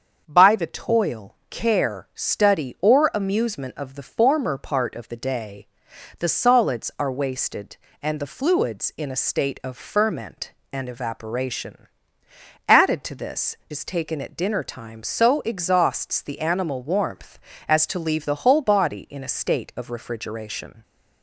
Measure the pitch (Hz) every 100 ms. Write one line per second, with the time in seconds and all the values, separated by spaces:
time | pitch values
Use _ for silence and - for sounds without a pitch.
0 | _ _ - 151 190 214 170 - - 226
1 | 185 113 98 _ _ - 233 208 127 98
2 | - - - - 208 185 131 - 202 262
3 | 302 208 196 202 233 175 131 - 135 135
4 | - - 240 302 214 135 - 139 123 -
5 | - 117 131 127 107 101 - _ _ -
6 | - - 175 - 247 254 175 120 - -
7 | 143 131 139 127 - 104 101 - _ _
8 | 151 151 143 - 285 349 127 104 - -
9 | 143 127 - - 139 143 131 127 - 208
10 | 214 147 101 - - _ _ 139 127 120
11 | 120 113 110 120 131 - 107 - 104 _
12 | _ _ _ - - - - 240 359 165
13 | - 131 110 67 - - _ 147 - 180
14 | 156 151 135 135 190 208 131 - 113 113
15 | 110 - 233 294 220 190 170 185 156 -
16 | - - - 135 156 185 170 131 127 196
17 | 151 - - - - - - 156 - 180
18 | 160 156 - 143 254 302 247 202 160 101
19 | - 139 135 - - 147 - - 120 120
20 | - 113 110 110 107 - 73 - _ _
21 | _ _